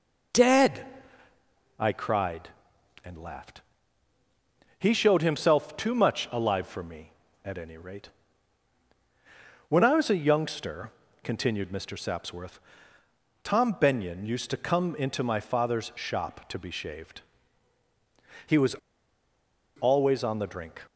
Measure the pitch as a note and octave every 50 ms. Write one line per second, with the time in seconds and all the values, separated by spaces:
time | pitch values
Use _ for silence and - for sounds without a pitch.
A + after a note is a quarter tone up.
0 | _ _ _ _ _ _ - A3+ A#3+ B3+ C4 C4+ C#4 G3+ - - - - - -
1 | - - - - - _ _ _ _ _ _ _ _ _ _ - A2 A2 G2 -
2 | - - A2 G2+ F#2+ F2+ E2 E2 - - - _ _ _ _ _ _ _ _ -
3 | - F2+ F2+ D#2+ E2 E2+ D2 C2+ - - _ - _ _ _ _ _ _ _ _
4 | _ _ _ _ _ _ _ _ _ _ _ _ _ _ _ _ - G3+ A#3 -
5 | - G#3+ G3 E3 D#3 E3+ D3+ - - E3+ D#3 C#3+ - - - - - A3 B3 A#3+
6 | G3+ D3 - - - - - A#2+ A2+ G#2+ G2 F#2 F2+ - - G2 F2 E2+ E2 D#2
7 | D#2+ D#2 _ _ _ _ _ _ - G2 G2 F2+ E2 D#2+ D#2+ D#2+ E2+ F2+ G2 G2+
8 | - - _ _ _ _ _ _ _ _ _ _ _ _ _ _ _ _ _ _
9 | _ _ _ _ _ - - - - - - _ _ _ D3 E3+ A3 B3 D4 D#4+
10 | D4 - G#3+ E3+ C#3+ D3 D3 D#3 D#3+ - - - - F2+ D2+ E2 G#2+ A#2 _ _
11 | _ _ _ _ _ - A#2 G#2+ - B2+ A2 G2+ G2 F2 F#2+ F#2+ - - G2+ -
12 | - - F2+ E2+ - - - F2 F2+ F2+ - - _ - - - - - _ _
13 | _ _ _ _ _ _ _ _ _ - G3 A3+ B3 A#3+ F#3 - D#3 C#3 C3+ A#2+
14 | F#2+ F2 E2+ F2+ G#2 A2 A#2 B2+ - - C#3 - - - E3+ F3 F3+ F3 - -
15 | C#3 C3+ - - C3 A#2+ A2+ G#2 - - - A#2+ A#2+ A#2+ A#2+ A2+ G#2+ - - -
16 | - - - G2 E2+ - - - - _ - G2 F2+ F2+ - - - E2+ D2+ D#2+
17 | D#2+ - - - _ _ _ _ _ _ _ _ _ _ _ _ _ _ _ _
18 | _ _ _ _ _ _ - - - - D#3 D3+ C3+ B2 - - _ _ _ _
19 | _ _ _ _ _ _ _ _ _ _ _ _ _ _ _ - B2 B2 C3+ C#3+
20 | C#3 C#3 C3+ A#2 B2 A2+ A2 G#2+ G#2 F2+ - F#2 E2 D#2+ - - - _ _